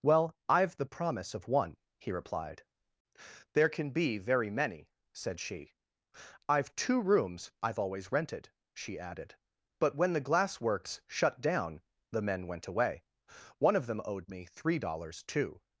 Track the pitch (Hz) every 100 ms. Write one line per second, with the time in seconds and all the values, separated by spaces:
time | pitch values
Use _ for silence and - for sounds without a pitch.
0 | 139 160 165 - - 170 185 - 135 -
1 | 170 113 95 104 - 139 87 78 _ _
2 | - 90 - 85 78 78 _ _ _ _
3 | _ - - - _ 147 156 165 147 135
4 | 160 104 98 127 107 110 143 80 78 _
5 | _ - - 85 - 90 69 _ _ _
6 | _ - - - - 147 135 - - 254
7 | 190 202 98 87 - _ 101 104 98 95
8 | 95 139 165 95 - _ _ - - 87
9 | 87 82 78 - _ _ _ _ 151 143
10 | 180 165 127 165 190 - 117 101 - -
11 | _ - 156 - 143 175 85 76 _ _
12 | _ 110 104 95 90 85 - 92 117 71
13 | _ _ _ - - _ 160 202 120 107
14 | - 98 87 92 90 - 160 165 92 80
15 | 82 - - 151 98 - _ _